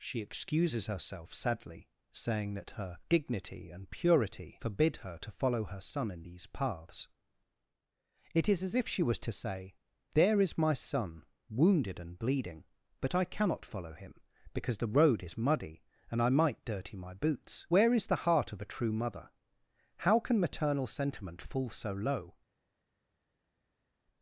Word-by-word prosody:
She 120 - -4
excuses 120 - +1
herself 95 -4 -3
sadly, - - -3 0.2
saying 105 -3 -2
that 100 - -9
her 95 -4 -8
dignity 140 - 0
and 95 +2 -14
purity 165 - +2
forbid 145 +8 +1
her 90 -3 -10
to - - -9
follow 120 -1 0
her 100 +1 -10
son 130 +2 -1
in 85 -4 -10
these 90 +2 -6
paths. 100 -9 -4 1.2
It 165 +4 +3
is 195 -4 +6
as 190 +5 +2
if 250 - +2
she 180 - +1
was 120 -6 +2
to 115 - -4
say, 95 -2 -2 0.4
"There 200 +7 +5
is 195 -4 +3
my 155 -2 +3
son, 85 - -2 0.2
wounded 140 - +4
and 85 0 -12
bleeding; 115 - -2 0.4
but 135 +6 0
I 185 0 +3
cannot 200 0 -1
follow 85 -6 -8
him, - - -17 0.3
because 120 -4 -1
the 120 - -1
road 130 - +5
is 85 - -6
muddy, 115 - -1 0.3
and 115 0 0
I 120 - +4
might 150 -1 +3
dirty 105 -3 -6
my 90 0 -11
boots." 150 +6 -1
Where 205 +7 +6
is 230 -5 +5
the - - 0
heart 165 -9 +3
of 100 - -10
a - - -6
true 115 +1 -2
mother? 110 -1 -4 0.7
How 220 +5 +7
can 230 -2 +1
maternal 145 -5 0
sentiment 105 -13 -3
fall 130 -2 -4
so 105 -1 -2
low? 100 -3 -3
115 Hz, 160 wpm, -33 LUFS, 95-155 Hz, 1.2 s, How